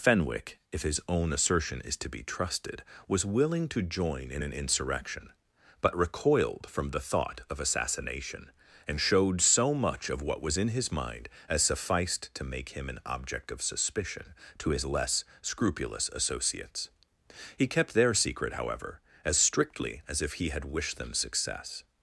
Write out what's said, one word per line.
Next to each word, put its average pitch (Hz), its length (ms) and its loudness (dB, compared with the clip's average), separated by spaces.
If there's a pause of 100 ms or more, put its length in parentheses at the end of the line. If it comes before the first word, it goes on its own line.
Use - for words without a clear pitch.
Fenwick, 73 560 4 (140)
if 78 100 -4
his 76 260 0
own 85 240 2
assertion 73 500 2
is - 140 -4
to - 140 -8
be 55 140 -8
trusted, - 580 -4 (260)
was 101 280 2
willing 160 340 2
to 110 140 0
join 78 480 -2
in 71 120 -4
an 71 120 -4
insurrection, - 800 -4 (480)
but 87 160 4
recoiled 87 720 4
from 71 220 -2
the 76 100 -2
thought - 480 -2
of 76 100 -6
assassination, 69 960 -4 (340)
and 73 140 -2
showed 95 400 6
so 131 320 6
much 104 360 0
of 65 120 -2
what 71 200 -2
was 80 160 0
in 107 120 2
his 120 200 -2
mind 58 380 -4 (220)
as 78 140 4
sufficed - 680 0
to - 120 -8
make 65 240 -8
him 67 200 -8
an 64 160 -10
object 64 460 -6
of 62 100 -8
suspicion - 720 -4 (240)
to - 120 -2
his 69 160 0
less 69 400 0 (160)
scrupulous - 680 -2
associates. - 840 -4 (680)
He 135 100 2
kept - 260 0
their 117 200 6
secret, - 400 0
however, 60 480 -6 (240)
as 76 120 2
strictly - 720 2
as 73 140 -4
if 73 140 -2
he 87 160 -2
had 73 120 -4
wished 76 340 -4
them 60 160 -8
success. - 680 -4 (200)